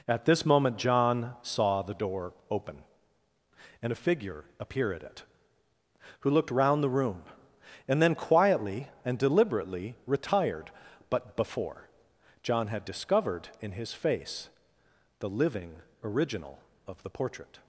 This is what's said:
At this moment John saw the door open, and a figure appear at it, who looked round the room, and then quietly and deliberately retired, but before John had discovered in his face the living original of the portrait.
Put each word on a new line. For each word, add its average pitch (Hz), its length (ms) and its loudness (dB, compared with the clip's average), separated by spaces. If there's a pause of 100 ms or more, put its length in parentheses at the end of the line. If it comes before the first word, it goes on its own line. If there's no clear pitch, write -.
At 117 180 -2
this 160 200 4
moment 139 320 4
John 120 640 2
saw 98 400 0
the 95 120 -6
door 92 400 -4 (160)
open, 80 340 -6 (960)
and 117 100 -2
a 117 40 -2
figure 101 500 -4 (140)
appear 113 340 -2
at 82 100 -8
it, - 200 -16 (960)
who 139 80 0
looked 151 220 2
round 139 320 4
the 139 60 0
room, 123 340 0 (640)
and 143 140 2
then 165 140 4
quietly 139 720 4 (180)
and 123 140 -2
deliberately 117 760 2 (100)
retired, 131 680 0 (380)
but - 260 -4
before 101 540 -4 (540)
John 117 240 0
had 104 180 -6
discovered 101 640 -2 (100)
in 101 140 -8
his 110 200 -10
face - 560 -4 (680)
the 107 100 -6
living 95 520 -4 (220)
original 104 560 -6 (280)
of - 160 -16
the 98 60 -12
portrait. - 480 -8 (100)